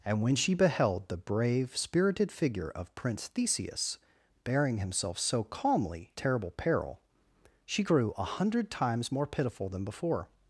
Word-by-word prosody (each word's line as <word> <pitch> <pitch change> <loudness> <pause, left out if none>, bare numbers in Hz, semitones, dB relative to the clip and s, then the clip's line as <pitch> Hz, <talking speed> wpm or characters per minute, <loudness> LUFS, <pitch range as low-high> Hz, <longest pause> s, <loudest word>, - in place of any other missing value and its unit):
And 105 0 0
when 125 +5 +4
she 140 +9 +4
beheld 130 - +3
the 90 - -4
brave, 120 +7 0
spirited 195 +2 +2
figure 120 - -2
of 90 0 -11
Prince 120 -5 -4
Theseus 245 -2 0 0.5
bearing 130 -1 +2
himself 95 -2 -2
so 120 -3 +2
calmly 110 - -1
terrible 125 -10 -1
peril, - - -1 0.6
she 210 - 0
grew 145 - +3
a - - -2
hundred 220 +3 0
times 120 -2 -1
more 140 +2 0
pitiful 125 -10 -3
than 95 0 -6
before. 160 +11 -3
125 Hz, 150 wpm, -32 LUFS, 100-165 Hz, 0.6 s, when